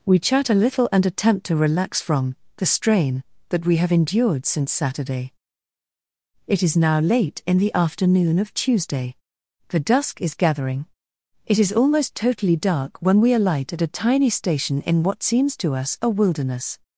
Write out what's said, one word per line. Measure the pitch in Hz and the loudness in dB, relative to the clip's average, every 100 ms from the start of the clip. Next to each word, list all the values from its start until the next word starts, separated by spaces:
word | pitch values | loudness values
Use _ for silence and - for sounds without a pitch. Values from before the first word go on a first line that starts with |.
We | - 185 | 2 2
chat | - 269 269 | 4 0 2
a | |
little | 202 233 - 240 | 2 2 0 0
and | 196 | 2
attempt | 185 - 226 196 - | 0 0 0 0 0
to | |
relax | 156 156 160 185 - | 0 2 0 -2 -6
from | - 143 131 127 - - | -2 -2 -2 -6 -18 -6
the | |
strain | - - 226 214 139 131 - - _ | -4 -2 0 2 0 -2 -8 -20 _
that | 175 170 | -2 0
we | 165 | 0
have | 170 | 2
endured | 170 156 208 240 139 - | 2 2 2 0 0 -2
since | 156 139 | -4 -4
Saturday. | - 139 135 135 131 131 _ _ _ _ _ _ _ _ _ _ _ - | -2 -4 -4 -6 -6 -8 _ _ _ _ _ _ _ _ _ _ _ -4
It | 196 | 0
is | 175 165 | 2 2
now | 160 156 | 2 2
late | 160 247 175 - - | 2 0 -2 -4 -2
in | 185 | 0
the | 202 | 0
afternoon | 185 165 - 180 185 170 170 | 0 -2 0 2 2 2 0
of | 208 | -4
Tuesday. | - - 226 - 135 127 - _ _ _ _ _ | -4 -2 -2 -2 -6 -6 -12 _ _ _ _ _
The | 170 | -4
dusk | 143 226 - - | 0 0 0 -6
is | 170 | -6
gathering. | - 170 139 131 135 151 _ _ _ _ _ - | 0 0 0 -4 -4 -8 _ _ _ _ _ -2
It | 202 | 2
is | 190 | 2
almost | 202 277 302 - - | 2 2 2 -2 -2
totally | 233 240 190 165 | -2 0 0 2
dark | 196 156 135 - | 0 -2 -4 -2
when | 180 202 | 2 4
we | 240 | 4
alight | 240 196 147 135 | 4 2 0 -4
at | 160 | -4
a | 165 | -4
tiny | - 220 269 269 | -2 0 2 0
station | - 190 147 - 143 | 0 -2 -2 -2 -4
in | - 170 | 0 0
what | 170 - | 0 -2
seems | - 240 277 - | -2 0 0 -2
to | 160 131 | -4 -2
us | 139 - | -6 -4
a | 240 | -2
wilderness. | 202 202 147 131 127 - - _ | 0 0 0 -4 -4 -8 -14 _